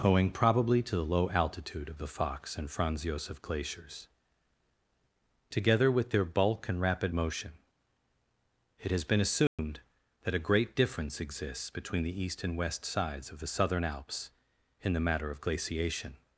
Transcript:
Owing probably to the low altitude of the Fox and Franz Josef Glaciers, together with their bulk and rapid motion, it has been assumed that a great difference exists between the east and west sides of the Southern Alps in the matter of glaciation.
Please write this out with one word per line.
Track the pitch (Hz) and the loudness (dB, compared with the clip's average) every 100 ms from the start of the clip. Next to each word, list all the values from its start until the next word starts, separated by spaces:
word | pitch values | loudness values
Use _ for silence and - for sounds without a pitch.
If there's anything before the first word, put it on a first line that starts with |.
Owing | 98 92 92 | 6 6 4
probably | - 113 113 117 123 | 4 4 4 4 2
to | 117 | 2
the | 90 | -2
low | 78 87 90 | 2 2 4
altitude | 92 80 - 78 80 73 | 2 0 -2 -10 -8 -8
of | 73 | -8
the | 73 | -8
Fox | - 76 69 - - | -2 -2 -2 -8 -8
and | 73 | -6
Franz | - 82 76 | -2 0 0
Josef | 82 73 - 78 | -2 -4 -6 -10
Glaciers, | - 78 71 - 78 - - _ _ _ _ _ _ _ _ _ _ _ _ _ _ | -4 -4 -4 -10 -14 -18 -18 _ _ _ _ _ _ _ _ _ _ _ _ _ _
together | 117 104 110 131 | 2 4 6 6
with | 123 113 | 4 2
their | 104 | 0
bulk | 87 98 98 113 - | 2 4 4 2 -2
and | 90 | 0
rapid | 92 90 92 | 2 2 0
motion, | 82 80 - 87 80 _ _ _ _ _ _ _ _ _ _ _ _ | 0 0 -2 -10 -16 _ _ _ _ _ _ _ _ _ _ _ _
it | 98 | -2
has | 90 | -2
been | 80 107 | 2 2
assumed | 98 - 151 - 78 73 _ _ _ _ | 2 2 0 0 -6 -8 _ _ _ _
that | - | -4
a | 85 82 | -2 4
great | 104 113 - | 4 4 2
difference | 123 - 76 - | 0 0 -8 -6
exists | 71 - 71 - - | -8 -6 -8 -8 -10
between | - - 90 | -10 -4 -2
the | 82 95 | -2 -2
east | 92 - | -6 -4
and | 92 85 | -4 -2
west | 82 - | -2 -4
sides | - - 82 71 67 | -4 -2 -2 -4 -10
of | 76 | -10
the | 76 | -8
Southern | - 95 90 | 0 2 2
Alps | 85 71 - - - _ _ _ _ _ | -2 -4 -10 -12 -12 _ _ _ _ _
in | 101 | -2
the | 82 | 0
matter | 82 78 76 | 2 0 -2
of | 73 | -4
glaciation. | - 78 - 80 82 - 73 69 _ | -2 -2 -2 -2 -2 -2 -10 -16 _